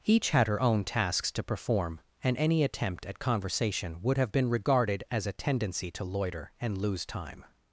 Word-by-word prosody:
Each 220 +1 +5
had 120 -7 +6
her 105 -1 0
own 110 -5 +3
tasks - - +1
to - - -3
perform, 80 -2 -1 0.2
and 125 -1 +2
any 155 +1 +4
attempt 95 -9 -2
at 100 - -9
conversation 100 -7 -1
would 130 +6 +1
have 130 -5 +2
been 130 -3 +2
regarded 120 -3 +2
as 110 -4 -1
a 100 - -2
tendency 105 -10 -2
to 95 +2 -6
loiter 90 -5 -4
and 110 -5 -2
lose 95 -4 -2
time. - - -9
105 Hz, 185 wpm, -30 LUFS, 95-125 Hz, 0.2 s, had